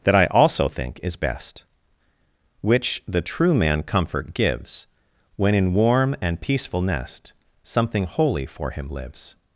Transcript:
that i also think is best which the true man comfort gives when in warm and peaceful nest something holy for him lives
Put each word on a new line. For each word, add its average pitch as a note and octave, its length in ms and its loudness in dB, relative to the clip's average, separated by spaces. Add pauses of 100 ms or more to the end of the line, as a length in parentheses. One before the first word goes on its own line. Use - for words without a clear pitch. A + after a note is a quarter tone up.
that G2 120 4
i F#2+ 120 6
also A2+ 400 4
think B1+ 360 -6
is F2 120 -4
best - 480 -6 (960)
which A#2 460 0
the F#2+ 140 0
true E3+ 320 0
man D#2 300 2
comfort E2 500 -2
gives C2 540 -2 (480)
when G2+ 200 2
in F#2 180 4
warm B2 480 4
and E2+ 200 -2
peaceful C3 400 -2
nest E2+ 520 -4 (300)
something A2+ 420 0
holy F2+ 400 -2
for C2+ 260 -6
him C#2 180 -8
lives C2+ 460 -10 (200)